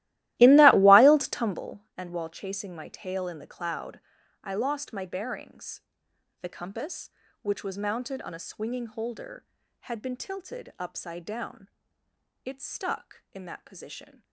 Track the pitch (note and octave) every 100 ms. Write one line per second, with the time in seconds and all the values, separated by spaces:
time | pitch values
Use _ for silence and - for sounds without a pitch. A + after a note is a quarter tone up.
0 | _ _ _ _ B3 C#4+ D4 G3 G3 G3+
1 | C4+ D4+ - - A3 F3 G2+ G#3 _ -
2 | F3+ F3 D#3+ - F#3+ F#3+ F#3+ E3+ D3+ -
3 | F#3 F#3+ F3+ D#3+ D3+ - E3+ D3 B2+ -
4 | _ _ _ _ - G3 B3+ C#4+ - G#3
5 | F#3 F#3 A#3+ A3 - - - - _ _
6 | _ _ _ _ F3 - F3+ G#3 D#4+ -
7 | - _ _ _ G3+ G3+ G3 F#3+ G#3 A3+
8 | B3 C4 - E3 - - A3 B3 A3+ A3+
9 | A#3 A3 - - _ _ _ _ - A#3
10 | B3+ B3+ - F#4+ - - - _ F3 -
11 | F3+ F3 E3+ A3+ F3+ - G3 _ _ _
12 | _ _ _ _ - C4+ - - F4+ -
13 | - - _ G3 F3+ D3+ - - C#3+ -
14 | - - _